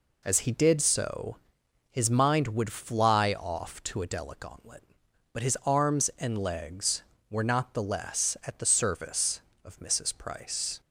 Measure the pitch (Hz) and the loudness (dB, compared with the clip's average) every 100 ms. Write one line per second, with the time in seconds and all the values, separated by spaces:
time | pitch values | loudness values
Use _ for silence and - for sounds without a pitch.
0 | _ _ 98 95 - 117 156 160 - - | _ _ -2 0 0 4 4 6 2 0
1 | - - - - _ _ _ _ _ - | -2 -6 -10 -12 _ _ _ _ _ -2
2 | 117 123 139 156 127 107 107 - - 113 | 2 4 6 4 2 0 -2 -4 -4 4
3 | 113 107 104 98 90 85 - - - 110 | 6 6 4 0 -4 -6 -6 -10 -8 -6
4 | 87 87 71 - - 64 113 - _ _ | -4 -6 -8 -12 -14 -16 -20 -20 _ _
5 | _ _ _ 117 127 - - 139 147 147 | _ _ _ -4 -2 -2 0 2 2 2
6 | - - 127 107 95 85 78 92 - - | 0 -2 -4 -2 -2 -4 -8 -4 -4 -4
7 | _ _ _ 107 110 123 127 123 101 92 | _ _ _ -2 0 0 0 -4 -2 -4
8 | - - - - - - - - 110 85 | -4 -2 -2 -4 -10 -4 2 2 2 -2
9 | - - - - _ _ - - 87 - | -6 -2 -2 -4 _ _ -20 -16 -4 -2
10 | - - - - - - - - _ | -2 -6 -10 -10 -8 -6 -6 -8 _